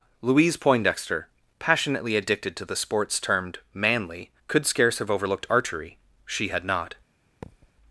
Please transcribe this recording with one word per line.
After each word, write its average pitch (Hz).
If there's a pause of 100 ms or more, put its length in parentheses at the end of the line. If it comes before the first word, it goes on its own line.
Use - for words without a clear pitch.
(200)
Louise 147
Poindexter, 98 (320)
passionately 135
addicted 101
to 98
the 95
sports -
termed 92 (140)
"manly," 98 (160)
could 151
scarce 120
have 107
overlooked 98
archery. 95 (280)
She -
had 90
not. 90 (960)